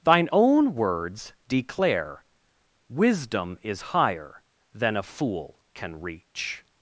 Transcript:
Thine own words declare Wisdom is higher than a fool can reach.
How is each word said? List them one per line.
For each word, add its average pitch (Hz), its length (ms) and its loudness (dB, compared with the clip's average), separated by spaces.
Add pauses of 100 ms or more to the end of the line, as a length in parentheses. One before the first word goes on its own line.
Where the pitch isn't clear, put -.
Thine 170 280 4
own 254 440 4
words 92 580 -2 (140)
declare 123 760 -2 (640)
Wisdom 120 720 0
is 104 200 -6
higher 95 640 -2 (300)
than 110 240 -2
a 101 60 -2
fool 92 580 -6 (140)
can 82 260 -10
reach. - 640 -12 (180)